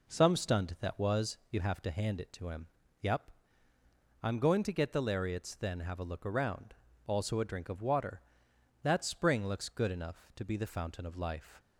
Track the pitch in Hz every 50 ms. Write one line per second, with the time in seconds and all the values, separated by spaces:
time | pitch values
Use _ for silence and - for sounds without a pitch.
0 | _ _ - - 160 170 180 - - - 123 101 92 82 87 - - 95 - -
1 | 101 101 104 107 110 - - _ _ _ - 104 87 104 92 - - 92 78 104
2 | 107 110 104 90 90 _ - - 90 87 80 80 82 - _ _ _ _ _ _
3 | - 98 110 - - - - _ _ _ _ _ _ _ _ _ _ - _ _
4 | _ _ _ _ - 113 120 113 120 156 180 208 202 - 180 - 147 139 - 147
5 | 131 110 98 95 92 92 90 85 - - - - - 98 90 87 85 90 90 90
6 | 90 85 87 - - 104 98 127 139 120 90 - - - - - - - - _
7 | _ - 104 101 98 - 117 110 113 - 101 92 85 - 95 92 110 127 143 143
8 | 120 95 - - _ _ _ _ _ _ _ _ _ _ _ _ - 143 165 175
9 | - - - - - 170 143 110 101 98 101 - - - _ - 117 98 92 87
10 | 85 82 - - - - - - - 92 107 101 107 - - 98 85 82 - -
11 | 90 85 85 87 87 82 80 78 - - - - _ _ _